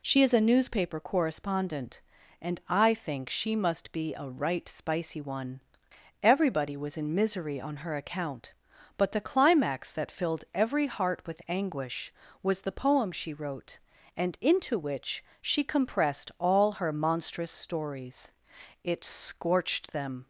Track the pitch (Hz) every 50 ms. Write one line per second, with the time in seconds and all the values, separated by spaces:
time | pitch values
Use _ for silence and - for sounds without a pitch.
0 | - - - 277 269 247 254 220 214 220 240 262 247 - - 220 175 - - 156
1 | _ - - 185 165 160 156 - - 202 196 190 190 175 165 143 127 117 - -
2 | _ _ _ _ - - _ _ - 175 175 - _ - 175 196 220 226 226 -
3 | - - 143 135 131 - - - - 220 220 220 196 175 165 - - - - 165
4 | 160 160 - - 151 135 127 127 139 165 180 165 - - - - _ 165 156 165
5 | 165 - - 156 143 143 135 135 131 127 131 135 _ _ _ _ _ _ - -
6 | - - _ _ - 208 262 277 320 269 180 165 147 147 143 143 147 147 - 160
7 | 151 151 160 190 214 214 - 196 160 151 143 135 95 151 147 139 151 170 156 143
8 | - - - 185 175 151 135 117 - - _ _ _ _ _ - - - _ -
9 | 202 190 - 214 202 - - 269 269 320 349 311 220 147 135 131 - - - 160
10 | 147 - - - 185 165 160 156 - _ - 190 214 233 269 294 294 262 - -
11 | 190 180 180 - _ - 165 - - - 175 190 202 190 160 139 131 123 - -
12 | - - _ _ - - - _ - 190 190 - - 196 - - - 277 285 277
13 | 226 185 - - - 160 147 147 151 143 135 123 - - - - _ _ _ _
14 | _ - _ - 180 180 165 _ - 269 349 381 - - 247 185 147 147 143 131
15 | - - - - _ _ - _ - - - 302 285 - - 294 262 - - 202
16 | 165 143 139 - - - - _ 170 180 190 196 202 214 202 - 180 160 151 151
17 | 151 160 165 165 165 - - - 170 165 - - - - 175 160 156 147 139 135
18 | 127 127 127 - - - _ _ _ _ - - - - - _ _ 180 175 -
19 | - - - - - - - _ - 170 175 185 165 - - - - - - 147
20 | 139 135 131 127 123